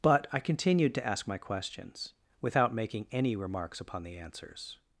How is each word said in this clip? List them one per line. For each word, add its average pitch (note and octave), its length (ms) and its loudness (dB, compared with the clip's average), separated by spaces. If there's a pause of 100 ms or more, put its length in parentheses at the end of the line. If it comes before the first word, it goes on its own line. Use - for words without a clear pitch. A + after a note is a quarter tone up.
But C#3+ 300 6
I C#3 80 0
continued D#3+ 560 4
to B2 100 -4
ask G#2+ 220 -2
my G2 100 -4
questions, - 760 -8 (280)
without B2 320 4
making A2 380 -4
any B2+ 240 2
remarks F#2+ 440 -4
upon F2 240 -8
the F2 140 -12
answers. - 640 -14 (200)